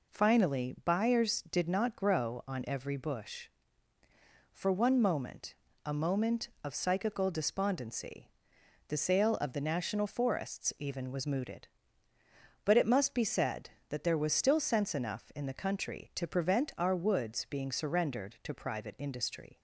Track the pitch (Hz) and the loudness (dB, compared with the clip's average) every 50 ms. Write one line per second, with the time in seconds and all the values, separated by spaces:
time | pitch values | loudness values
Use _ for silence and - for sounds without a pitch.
0 | _ _ - - 214 214 233 240 202 151 139 131 123 127 - - _ 175 170 180 | _ _ 0 2 4 6 6 6 6 4 2 0 -2 -2 -6 -4 _ 0 2 4
1 | 214 240 247 233 233 220 - - - - - 180 170 165 175 196 226 247 - - | 4 4 4 4 2 2 -2 -6 -8 -2 0 0 0 2 0 0 0 -2 -2 0
2 | 196 202 190 139 123 113 120 120 - - 131 131 - - 139 131 127 139 143 135 | 2 2 4 4 2 0 -2 -6 -6 -6 -6 -4 -2 -2 -4 -4 -2 -4 -6 -4
3 | 127 156 139 113 104 - - - - - _ _ _ _ _ _ _ _ _ _ | -2 -4 -4 -4 -6 -10 -14 -14 -14 -18 _ _ _ _ _ _ _ _ _ _
4 | _ _ _ _ _ - - - _ _ _ - - 190 185 180 226 254 262 254 | _ _ _ _ _ -20 -20 -20 _ _ _ -2 0 0 2 4 4 4 4 4
5 | 220 196 165 143 127 95 - - - - - _ _ _ _ _ _ 147 147 147 | 4 4 2 2 -2 -4 -8 -12 -14 -16 -16 _ _ _ _ _ _ -4 -2 0
6 | 156 170 190 208 220 226 233 226 - - - _ - - - - - 185 185 190 | 0 0 2 2 2 0 0 -2 -4 -10 -14 _ -10 -8 -6 -2 0 0 0 2
7 | - 214 - - 190 190 165 156 151 - - - 196 202 190 147 123 110 - - | 0 -2 0 0 -2 0 0 -2 -4 -2 -2 0 0 0 0 -2 -4 -8 -8 -8
8 | - - - - - _ _ _ _ _ _ _ _ _ _ _ _ - 151 147 | -10 -10 -12 -14 -16 _ _ _ _ _ _ _ _ _ _ _ _ -4 -4 -2
9 | - - 180 190 208 220 220 - - 135 123 147 139 156 160 180 170 - - 208 | 2 2 4 4 4 4 2 0 -2 -4 -2 -2 -2 0 0 -2 -2 -2 -2 -2
10 | 208 202 - - 240 247 170 - - - - - - - - _ 151 139 123 135 | -2 -2 -2 0 0 0 0 -2 -4 -8 -12 -8 -8 -8 -6 _ -6 -4 -4 -4
11 | 127 127 131 135 - 147 139 135 123 - 92 - - _ _ _ _ _ _ _ | -6 -4 -4 -4 -2 -2 -2 -2 -2 -4 -8 -14 -16 _ _ _ _ _ _ _
12 | _ _ _ _ _ _ _ - - - _ _ _ - 214 233 - 202 240 277 | _ _ _ _ _ _ _ -20 -20 -20 _ _ _ 6 6 6 6 6 4 4
13 | 269 - _ 247 226 - - - 151 127 - 60 - - - _ _ _ 147 151 | 4 2 _ 0 0 0 2 0 0 0 0 -6 -10 -14 -20 _ _ _ -8 -2
14 | - 175 165 151 151 156 - - - 262 302 320 - - 240 214 208 - - 143 | 0 0 2 2 2 0 0 2 4 4 4 4 2 2 0 0 0 0 -2 -4
15 | 123 110 98 117 - - - 139 143 135 131 - - 196 202 190 - - 95 - | -2 -2 -4 -6 -10 -12 -8 -6 -6 -6 -6 -2 -2 -2 -2 -2 -4 -6 -8 -10
16 | - - _ - 175 165 - 180 160 170 190 233 302 - - - 175 185 190 175 | -12 -12 _ -6 -6 0 0 0 2 4 2 2 0 -2 -4 -2 0 0 0 2
17 | 165 214 208 143 120 110 113 - - _ - 139 135 135 - - - 143 151 175 | 2 2 2 2 0 -2 -6 -8 -8 _ -4 -4 -4 -4 -4 -4 -2 0 0 0
18 | 175 147 127 113 95 104 - _ _ - 135 - - 139 113 107 107 110 - - | 0 0 -2 -4 -6 -8 -12 _ _ -10 -10 -6 -6 -6 -6 -4 -6 -8 -8 -6
19 | 143 143 123 123 - - - - - - - _ | -6 -6 -4 -4 -6 -6 -6 -10 -14 -18 -18 _